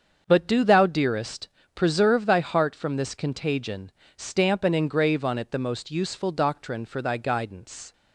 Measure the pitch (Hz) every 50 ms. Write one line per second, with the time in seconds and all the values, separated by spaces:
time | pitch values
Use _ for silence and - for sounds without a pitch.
0 | _ _ _ _ _ - 175 175 170 - 220 247 247 202 208 185 196 185 151 156
1 | 143 127 113 107 - - - - - _ _ _ _ _ _ - 180 165 151 170
2 | 208 214 233 240 208 208 190 180 160 - - 165 156 147 - - - 151 143 135
3 | 139 - - - - 147 135 - - 156 143 135 120 110 101 95 95 98 _ _
4 | _ _ _ - - - - 190 185 190 202 196 - 180 165 160 156 143 151 156
5 | 156 156 156 143 139 131 123 120 117 _ - 135 127 123 123 - - - 147 165
6 | 190 - - - - 190 165 143 147 143 147 _ - - 123 113 117 - - 135
7 | 127 127 120 120 113 131 123 117 117 104 98 90 101 - - - - - _ _
8 | _ _